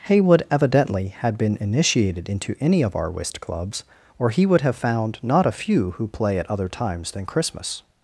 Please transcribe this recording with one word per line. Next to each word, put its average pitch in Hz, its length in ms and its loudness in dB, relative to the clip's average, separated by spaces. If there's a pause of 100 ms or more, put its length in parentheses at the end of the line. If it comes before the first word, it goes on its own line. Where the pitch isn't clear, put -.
Heywood 185 440 6
evidently 131 600 2 (100)
had 113 180 -2
been 107 240 0
initiated 101 640 0
into 98 320 -4
any 165 220 2
of 107 140 -2
our 82 160 -2
whist 85 280 -8
clubs, 87 440 -8 (340)
or 123 120 2
he 180 160 2
would 180 160 4
have 135 140 -2
found 113 460 -2
not 147 240 2
a 131 60 2
few 113 400 -2
who 110 160 -6
play 101 320 -2
at 85 120 -4
other 98 180 -4
times 87 440 -6
than 95 140 -10
Christmas. - 560 -6 (220)